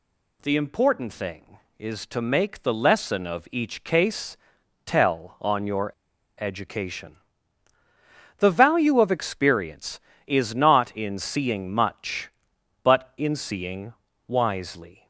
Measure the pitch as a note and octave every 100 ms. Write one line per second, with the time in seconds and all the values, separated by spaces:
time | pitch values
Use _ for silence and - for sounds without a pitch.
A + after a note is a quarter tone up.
0 | _ _ _ _ D3 D3 D3 - C4+ A#3
1 | A#2+ - F#2 D#2+ _ G2 _ _ A2 G#2+
2 | - B2+ A#2 C#3+ G3+ - C3 A2 C3+ G#3+
3 | - G2 F2 E2+ - B2 A2 - - E3
4 | F#3+ - - - _ _ _ _ - E3
5 | G#2 E2 F2 - G#2 G2+ G2+ G2 G2+ _
6 | _ _ _ _ G#2 F#2+ G2 A2 F#2 -
7 | - - _ _ _ _ _ _ _ _
8 | _ - - _ G3+ E3 C4+ E4+ D4+ C4
9 | G3 F3+ - - C#3 A#2 E2 D#2 - -
10 | _ _ - C3+ A2 A#2 D3+ C#3 A#2+ G#2+
11 | G#2 G2 - D3 C3 G#2 F#2 G#2+ G#2+ -
12 | - - - _ _ _ _ _ B2+ B2+
13 | - - D3+ D3+ - G2+ F2+ F#2+ G#2 -
14 | _ _ - B2 A2+ F#2+ F2 F2 E2+ F#2